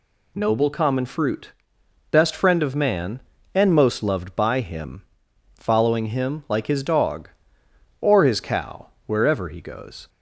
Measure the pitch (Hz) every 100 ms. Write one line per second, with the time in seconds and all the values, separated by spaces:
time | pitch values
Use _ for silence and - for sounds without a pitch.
0 | _ _ _ 208 208 113 143 143 151 131
1 | 127 - 147 92 - _ _ _ _ _
2 | _ 151 165 - 190 175 147 139 143 90
3 | 90 127 - _ _ 185 202 160 131 -
4 | 104 95 90 - 107 131 95 80 73 76
5 | _ _ _ _ _ - - 113 117 113
6 | 110 123 131 151 - 110 110 143 135 156
7 | 92 76 - _ _ _ _ _ _ _
8 | - 208 147 107 - 101 - - - _
9 | - 107 127 139 87 82 - - 50 -
10 | - _